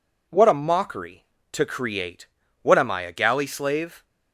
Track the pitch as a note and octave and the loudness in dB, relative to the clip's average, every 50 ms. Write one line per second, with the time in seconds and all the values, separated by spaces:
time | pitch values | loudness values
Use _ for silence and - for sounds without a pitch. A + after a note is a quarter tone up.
0 | _ _ _ _ _ _ - F3+ A3+ A3 E3 C#3+ D3 D#3+ E3+ F3+ G3 - - G2+ | _ _ _ _ _ _ 4 4 6 6 4 0 -2 -2 -2 -2 -2 -6 -10 -12
1 | F2 E2+ F2+ _ _ _ _ _ _ _ - - D3 - - - B2+ A2+ G#2 G2 | -12 -14 -16 _ _ _ _ _ _ _ -4 -4 -4 -4 -2 -8 -6 -6 -4 -6
2 | F2+ F2 E2+ _ - _ _ _ _ _ _ _ _ C3 F#3 E3+ C3+ A2+ G2 F2+ | -8 -8 -12 _ -20 _ _ _ _ _ _ _ _ 4 4 4 4 0 -4 -6
3 | F2+ F2 F2 - G#2+ A2+ B2+ C#3+ D3 C#3 - - C#3+ C#3 C#3+ D3+ E3 E3+ - - | -6 -10 -4 0 2 2 2 0 -4 -6 -8 -6 -4 -4 -2 -4 -6 -8 -14 -20
4 | _ _ _ _ _ _ | _ _ _ _ _ _